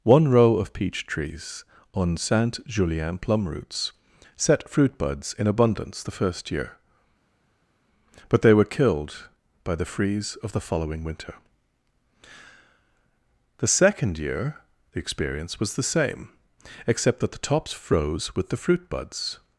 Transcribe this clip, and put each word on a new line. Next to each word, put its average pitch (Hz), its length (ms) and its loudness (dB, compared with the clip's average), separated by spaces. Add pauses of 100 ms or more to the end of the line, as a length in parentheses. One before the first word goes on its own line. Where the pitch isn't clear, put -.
One 143 260 8
row 120 260 8
of 95 180 -4
peach - 320 -4
trees - 580 -8 (300)
on 87 240 0
Saint 117 480 0
Julien 85 540 -2
plum 107 280 0
roots - 440 -8 (440)
set - 320 2
fruit 143 300 2
buds 71 400 -6
in 104 80 0
abundance 107 580 0
the - 160 -10
first - 340 -4
year, 69 260 -6 (1500)
but 113 120 4
they 113 120 8
were 104 240 4
killed 80 520 0 (360)
by 90 100 -2
the 85 100 -4
freeze 101 600 -4
of 104 80 -8
the 101 80 -2
following 80 420 -4
winter. - 320 -10 (2250)
The 113 100 -2
second 147 500 2
year 78 440 -6 (320)
the 87 80 -4
experience 76 580 -6
was 104 160 -4
the 139 80 -2
same, - 480 -2 (560)
except 120 320 2
that - 120 -2
the - 140 -12
tops - 280 -2
froze 78 600 -2
with - 140 -4
the 127 80 -2
fruit 175 320 -2
buds. - 500 -8 (200)